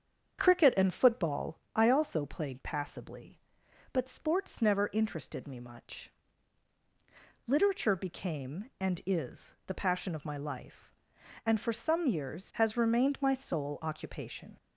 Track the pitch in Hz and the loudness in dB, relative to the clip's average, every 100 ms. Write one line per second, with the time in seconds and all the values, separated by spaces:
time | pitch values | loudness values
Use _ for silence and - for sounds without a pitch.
0 | _ _ _ - - 359 285 - 190 - | _ _ _ 2 4 8 6 6 2 6
1 | 254 226 156 143 139 - _ - 226 269 | 4 6 -2 0 -4 -8 _ 2 4 4
2 | 311 156 147 - 143 131 - 151 143 - | 2 -2 -4 -4 -4 -4 -6 -4 -4 -10
3 | 117 117 139 185 _ _ _ - - 262 | -12 -12 -14 -20 _ _ _ -20 -4 -4
4 | 247 - 311 359 - - 220 202 202 214 | -4 -6 -2 -2 -2 0 2 2 0 0
5 | 214 156 - 139 135 127 123 120 - - | -2 -4 -6 -8 -6 -10 -10 -14 -14 -14
6 | - _ _ _ _ _ _ _ _ _ | -14 _ _ _ _ _ _ _ _ _
7 | _ - - _ - 285 403 381 233 185 | _ -20 -20 _ 0 4 4 2 0 0
8 | 185 - 185 151 131 156 233 _ 190 175 | -2 -4 -6 -4 -4 -6 -10 _ -2 -2
9 | - 180 127 - - _ - 180 190 180 | 0 0 -2 -10 -18 _ -10 -2 -2 -2
10 | - 160 156 143 147 131 - - - _ | -4 -6 -6 -6 -6 -6 -10 -20 -20 _
11 | _ _ - - - 220 - 220 - 339 | _ _ -20 -6 0 0 0 -2 0 0
12 | 320 170 135 165 - - 226 233 226 233 | 2 0 -4 -8 -10 0 0 2 2 4
13 | 269 277 269 269 - 160 143 147 156 - | 2 2 0 0 -2 -2 -2 -4 -4 -6
14 | 143 - 117 - - - _ | -8 -8 -8 -10 -14 -18 _